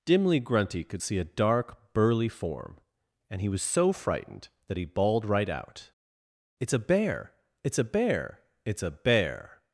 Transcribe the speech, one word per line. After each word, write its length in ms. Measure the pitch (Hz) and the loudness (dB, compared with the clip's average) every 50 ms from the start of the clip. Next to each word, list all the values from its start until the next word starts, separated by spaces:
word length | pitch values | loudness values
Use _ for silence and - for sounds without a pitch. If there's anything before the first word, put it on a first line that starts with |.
| _ | _
Dimly 340 | - 175 196 196 185 170 139 | 4 4 4 6 4 2 2
Grunty 440 | 123 - 120 107 101 - - 87 80 | 2 2 2 2 2 2 -2 -6 -6
could 200 | _ - 90 | _ -8 -8
see 160 | - - 104 | -4 -2 -2
a 80 | 95 87 | -2 -2
dark, 680 | 82 _ - 107 107 117 120 123 - - _ _ _ | -4 _ 0 2 2 2 0 -2 -6 -14 _ _ _
burly 380 | _ 110 107 113 117 113 113 110 | _ 4 4 4 4 2 0 -2
form. 480 | - - - 85 73 60 - - - - _ _ _ _ _ _ _ _ _ _ | -4 -6 -6 -6 -6 -8 -10 -14 -16 -20 _ _ _ _ _ _ _ _ _ _
And 120 | 107 92 | -6 -4
he 80 | 101 101 | -2 0
was 120 | 98 92 | 0 -2
so 300 | - - - 170 175 185 | -2 -2 0 2 2 2
frightened 560 | 185 - - - 82 60 - - 50 50 - - _ _ _ | 0 0 -2 -2 -2 -2 -6 -10 -16 -18 -18 -20 _ _ _
that 100 | - 90 | -6 -6
he 80 | 87 90 | -6 -6
bawled 400 | 78 _ 98 98 104 107 117 110 | -4 _ 0 2 2 2 0 0
right 240 | 104 104 101 104 92 | 0 0 0 0 -2
out, 420 | 80 65 - - - - - - _ _ _ _ _ _ _ _ _ _ _ _ _ | -4 -6 -8 -12 -18 -20 -20 -20 _ _ _ _ _ _ _ _ _ _ _ _ _
"It's 140 | _ 123 - | _ -4 -2
a 80 | 139 120 | -2 -2
bear! 540 | 107 - 180 202 220 185 87 57 - - _ _ _ _ _ _ - | 0 0 0 0 2 -2 -4 -6 -8 -14 _ _ _ _ _ _ -6
It's 140 | 139 - | -2 -2
a 60 | - 117 | -2 -2
bear! 560 | 113 - 208 240 233 135 85 65 - - _ _ _ _ _ _ | 0 0 0 0 0 0 -2 -2 -6 -12 _ _ _ _ _ _
It's 180 | 110 104 - | -6 -4 -4
a 80 | 98 85 | -4 -6
bear!" 720 | 73 - _ 127 120 110 90 73 60 50 - - - _ _ _ | -6 -2 _ 4 4 4 4 0 -4 -8 -14 -18 -20 _ _ _